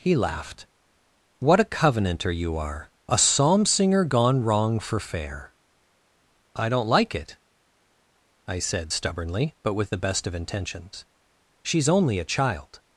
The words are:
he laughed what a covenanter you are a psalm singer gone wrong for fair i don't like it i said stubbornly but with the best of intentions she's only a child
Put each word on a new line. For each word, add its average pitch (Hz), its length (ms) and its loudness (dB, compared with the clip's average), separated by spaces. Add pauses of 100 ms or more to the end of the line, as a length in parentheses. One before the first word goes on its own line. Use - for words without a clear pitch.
he 180 120 2
laughed 87 500 -4 (760)
what 160 180 6
a 220 60 4
covenanter 98 680 2
you 85 260 -2
are 76 320 -8 (200)
a - 100 2
psalm 180 460 4
singer 190 400 2
gone 127 380 4
wrong 110 360 2
for 107 220 -4
fair 76 540 -10 (1000)
i 113 140 -4
don't 120 180 0
like 147 300 0
it - 200 -10 (1080)
i 90 140 -6
said 85 320 -4
stubbornly 85 720 -4
but 110 100 -2
with 101 160 -2
the - 80 -4
best 95 300 -2
of 90 80 -6
intentions 87 720 -8 (560)
she's 151 260 0
only 160 300 4
a 85 100 -6
child 117 540 -4 (140)